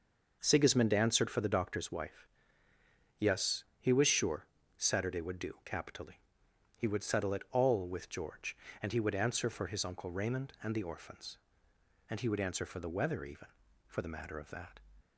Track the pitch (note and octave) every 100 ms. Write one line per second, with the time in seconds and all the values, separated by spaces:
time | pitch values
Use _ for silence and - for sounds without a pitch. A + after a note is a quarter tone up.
0 | _ _ _ _ - D3+ C#3+ B2+ A2+ G#2
1 | A2+ - A#2 - G2+ F#2+ F2+ F2+ - E2+
2 | D2+ - - _ _ _ _ _ _ _
3 | _ _ G#2 F#2 - - - _ B2+ B2+
4 | C#3+ - F#2 D2+ - _ _ _ - G2+
5 | F2+ F2 E2 F2+ F2 - - F2 - -
6 | D#2+ - _ _ _ _ _ _ A2 G2+
7 | - A2 G2 G2 - B2+ C3 A2 F2+ F2+
8 | - - D#2+ - - - - - G#2 A#2
9 | G#2+ G2 A2+ - A#2 - F#2 G2+ F#2 F#2
10 | F2+ F2 G#2+ C3 C3+ - A2 A2 F2 D#2+
11 | - - - - _ _ _ _ _ _
12 | _ A2 A#2+ G2+ F#2+ E2+ F2+ F#2 E2+ F2
13 | D3 B2 C#2+ D2 - _ _ _ _ -
14 | E2 D#2+ D#2+ D#2 C#2+ E2+ F#2 - - -
15 | _